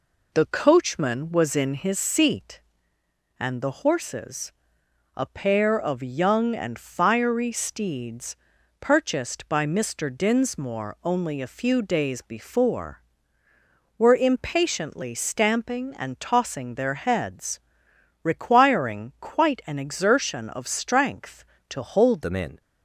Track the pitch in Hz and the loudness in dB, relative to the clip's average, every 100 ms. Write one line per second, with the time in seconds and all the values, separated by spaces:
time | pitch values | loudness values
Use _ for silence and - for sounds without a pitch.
0 | _ _ _ - 151 - 285 339 - - | _ _ _ 0 0 4 6 6 4 -4
1 | 139 120 160 170 156 151 135 139 190 196 | -2 -2 0 2 2 2 -2 -2 -4 -4
2 | - - 311 110 - - _ _ _ _ | -2 2 2 0 -8 -20 _ _ _ _
3 | _ _ _ _ 123 127 139 - 285 339 | _ _ _ _ -6 -4 -6 0 0 0
4 | - 120 - - - _ _ _ _ _ | -4 -10 -10 -12 -14 _ _ _ _ _
5 | _ - - - 196 202 214 220 - 127 | _ -8 -8 -2 0 2 2 0 -2 -4
6 | 131 127 185 220 233 226 120 117 - - | -6 0 2 2 0 -4 -8 -10 -12 2
7 | 180 233 240 233 240 220 - - 202 135 | 2 4 0 -2 -4 -4 -8 -4 -4 -4
8 | 120 117 - - _ _ _ _ - 302 | -8 -10 -14 -16 _ _ _ _ 2 2
9 | - 151 120 - - 151 151 185 220 - | 2 -6 -6 -12 -2 0 0 0 -2 -4
10 | 147 127 196 247 262 - 131 113 104 - | -8 -2 0 2 0 -4 -6 -6 -8 -6
11 | 170 180 170 143 127 - 240 254 202 170 | -2 -2 -2 -6 -10 -4 0 0 0 0
12 | 139 127 - 110 - 240 247 127 78 - | 0 -4 -10 -16 -4 0 2 0 -8 -12
13 | _ _ _ _ _ _ _ _ _ _ | _ _ _ _ _ _ _ _ _ _
14 | 226 254 254 254 - 339 349 - 151 - | 4 6 4 2 0 0 0 -2 -8 -8
15 | 127 117 - - 214 233 226 247 262 - | -10 -6 -6 0 2 0 -4 -8 -8 -8
16 | 131 127 - 240 233 - 123 117 135 139 | -8 -8 2 2 2 -8 -8 -4 -4 -2
17 | 247 226 104 92 - - _ _ _ _ | 0 0 -2 -8 -10 -10 _ _ _ _
18 | _ _ 165 156 - 240 277 220 123 104 | _ _ -6 -4 4 6 8 4 -2 -6
19 | 113 _ - - 320 262 - 143 139 - | -10 _ -6 2 2 2 -6 -6 -6 -2
20 | 196 269 - 127 110 - 127 - - 254 | 2 2 2 -6 -8 -10 -8 -8 0 0
21 | 277 - - - _ _ _ - 117 - | 0 -6 -16 -20 _ _ _ -12 -2 4
22 | 247 196 87 92 76 78 _ _ | 4 4 -2 -2 -4 -8 _ _